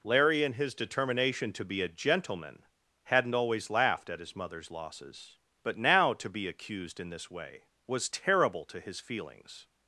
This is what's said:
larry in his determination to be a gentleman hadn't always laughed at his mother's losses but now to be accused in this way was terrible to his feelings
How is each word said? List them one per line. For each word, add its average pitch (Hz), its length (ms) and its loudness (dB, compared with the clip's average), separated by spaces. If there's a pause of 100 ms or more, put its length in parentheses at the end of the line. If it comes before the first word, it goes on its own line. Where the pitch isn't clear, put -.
larry 147 400 6
in 135 100 0
his 135 220 -2
determination 127 760 0
to 104 120 -8
be 95 160 -2
a 90 60 0
gentleman 87 760 -2 (400)
hadn't 123 320 4
always 117 340 0
laughed 110 400 2
at 85 100 -6
his 85 160 -14
mother's 85 360 -8
losses 78 680 -12 (260)
but 101 140 -4
now 147 360 6
to 107 160 -6
be 98 180 -4
accused 90 520 -8
in 87 100 -8
this 85 200 -12
way 76 340 -12 (240)
was 123 220 -2
terrible 123 600 2
to 87 140 -10
his 95 200 -10
feelings 76 680 -12 (220)